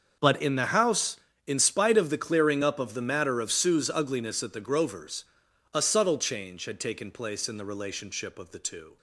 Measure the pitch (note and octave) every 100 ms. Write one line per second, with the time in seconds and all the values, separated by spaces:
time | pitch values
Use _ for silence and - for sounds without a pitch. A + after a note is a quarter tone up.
0 | _ _ D3 C#3 D3 C3 A#2+ F3+ A#3+ G#3
1 | - - _ _ - C#3 - - G#3+ A3
2 | D#3+ D3+ - E3 D3+ C#3+ D3 C#3+ A#2+ A#2
3 | A#2+ D3 C#3+ A#2+ A2 - F3+ E3 A#2+ D#3+
4 | C#3+ C3 A2+ G#2 A#2 A2+ G2+ C#3+ E3 F#2+
5 | D2+ - - _ _ _ _ D3+ - G#3+
6 | F#3+ D3 - A2 F#2 F2+ - G2+ A#2+ G#2+
7 | G#2+ - A2+ G#2 - G#2+ G2+ G2+ G2+ F#2
8 | G2+ - G2 - F2+ F2+ - F2+ D#2 D2+